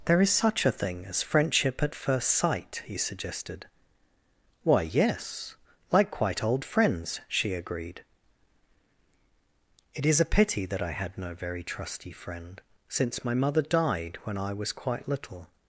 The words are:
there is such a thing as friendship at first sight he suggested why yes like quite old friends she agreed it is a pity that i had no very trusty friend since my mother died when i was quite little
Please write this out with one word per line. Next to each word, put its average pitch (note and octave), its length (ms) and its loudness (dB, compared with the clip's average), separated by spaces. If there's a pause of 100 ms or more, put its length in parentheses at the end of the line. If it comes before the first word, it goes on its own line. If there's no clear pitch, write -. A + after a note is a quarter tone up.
there E3+ 160 6
is G3 100 6
such - 340 2
a B2+ 60 6
thing F2+ 340 -4
as G2 160 -2
friendship - 640 2
at D3 100 0
first - 380 0
sight - 540 0
he G2+ 120 -6
suggested - 680 -6 (960)
why C3+ 180 6
yes - 760 -2 (360)
like G3 180 6
quite - 340 -2
old B2 220 0
friends A2 600 0
she - 260 -2
agreed F2 500 -6 (1900)
it C3+ 120 -4
is D3+ 140 4
a D#3+ 140 2
pity G3+ 320 4
that F#2 160 -2
i E2+ 100 -2
had F2+ 280 -6
no F2 160 -6
very F2 280 -6
trusty - 480 -8
friend F2 500 -12 (260)
since - 380 -2
my A#2+ 80 0
mother C#3+ 280 2
died A#2 640 0
when G#2 140 -4
i G2 160 -2
was G2+ 180 -4
quite - 340 -4
little F#2+ 440 -6 (180)